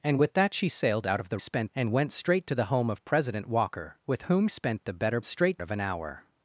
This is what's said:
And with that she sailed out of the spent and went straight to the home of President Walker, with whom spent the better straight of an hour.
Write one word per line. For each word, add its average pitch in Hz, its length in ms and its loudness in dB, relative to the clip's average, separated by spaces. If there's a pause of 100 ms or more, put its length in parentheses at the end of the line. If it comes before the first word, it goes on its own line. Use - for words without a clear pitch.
And 147 140 2
with 147 160 4
that 190 200 4
she - 160 0
sailed 110 360 0
out 95 140 2
of 104 100 -8
the 104 100 -2
spent 110 380 -4
and 117 180 0
went 135 180 0
straight - 360 0
to 143 80 -2
the 117 100 2
home 120 240 2
of 104 160 -4
President 123 420 0
Walker, 104 500 -2 (100)
with 131 160 -2
whom 190 240 2
spent 117 360 -2
the 101 100 -4
better 110 300 0
straight - 360 0
of 85 100 -8
an 104 100 -2
hour. 82 440 -6 (200)